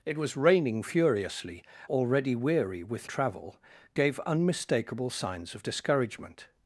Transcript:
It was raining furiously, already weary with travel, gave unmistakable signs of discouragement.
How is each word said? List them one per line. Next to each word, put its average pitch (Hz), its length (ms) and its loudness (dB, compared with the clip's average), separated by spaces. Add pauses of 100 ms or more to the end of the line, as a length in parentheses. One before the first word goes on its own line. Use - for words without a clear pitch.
It 156 140 -6
was 151 180 -4
raining 143 460 6
furiously, 101 800 0 (220)
already 131 500 2
weary 117 480 0
with 104 280 -8
travel, 113 520 -4 (360)
gave 143 280 2
unmistakable 139 920 0
signs 90 420 -8
of 107 100 -12
discouragement. - 880 -2 (180)